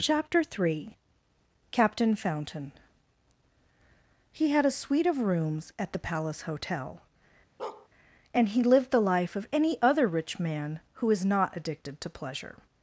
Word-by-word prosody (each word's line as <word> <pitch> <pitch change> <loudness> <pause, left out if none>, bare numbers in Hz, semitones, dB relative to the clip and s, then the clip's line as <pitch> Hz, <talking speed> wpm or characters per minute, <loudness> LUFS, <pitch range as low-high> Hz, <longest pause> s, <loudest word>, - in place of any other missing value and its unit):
CHAPTER 310 +3 +3
three 175 - -3 0.7
CAPTAIN 225 -1 +3
FOUNTAIN 150 -7 -5 1.6
He 315 -1 +1
had 290 0 +4
a 280 - +5
suite 285 +4 0
of 345 -6 +2
rooms 165 -7 -1
at 200 -6 -6
the - - -4
Palace 155 -2 -5
Hotel, 155 -3 -7 1.3
and 235 -3 +4
he 245 +4 +2
lived 255 +2 +5
the 220 -7 +4
life 180 +1 0
of 200 +3 -5
any 310 +2 +2
other 265 +1 +6
rich 165 -3 -3
man 155 -2 -4
who 230 -3 0
is 205 -3 +2
not 195 -1 +2
addicted 155 -4 -9
to - - -7
pleasure. - - -10
200 Hz, 140 wpm, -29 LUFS, 160-260 Hz, 1.6 s, other